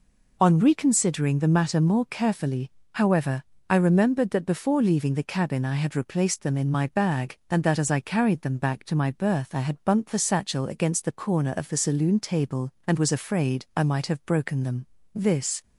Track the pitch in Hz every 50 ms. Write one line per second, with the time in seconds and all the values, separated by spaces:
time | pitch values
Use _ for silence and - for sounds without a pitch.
0 | _ _ _ _ _ _ _ _ 185 180 165 160 202 285 311 - - 277 233 -
1 | - 185 151 - 147 143 139 143 156 156 160 170 165 156 - 160 156 165 196 233
2 | 247 _ - - 233 226 202 - 160 139 131 127 131 - _ - - _ - -
3 | 214 196 190 165 143 143 131 131 - _ - - _ _ 190 185 180 175 175 185
4 | 208 247 262 262 247 190 - 190 170 185 175 - - 269 285 294 240 196 170 151
5 | 139 139 139 147 147 - - 180 180 151 139 131 127 131 139 143 151 151 - 143
6 | 135 - - 180 185 185 - - - 151 135 139 139 139 143 143 143 139 _ 202
7 | 202 190 151 131 127 127 - _ _ _ 175 170 156 165 156 156 151 135 151 139
8 | - - 180 220 240 226 180 147 - 139 131 127 143 135 131 - - - 165 151
9 | 139 135 131 _ 190 208 196 143 127 - - 135 131 147 151 _ _ - 196 220
10 | 220 - - 202 - - 202 165 - - - 135 135 - - - 175 160 165 -
11 | - 165 - - - 214 185 160 143 135 - - 147 - 156 147 - 156 147 147
12 | 156 170 196 214 - - 185 160 143 - 139 131 127 135 _ _ _ - 170 156
13 | 156 143 151 139 - - 214 185 147 131 127 131 - _ _ - 156 147 139 139
14 | - - 165 143 _ - 170 160 143 - 147 135 131 127 123 123 131 _ - -
15 | - _ _ - 190 214 170 139 127 - - - _ _ _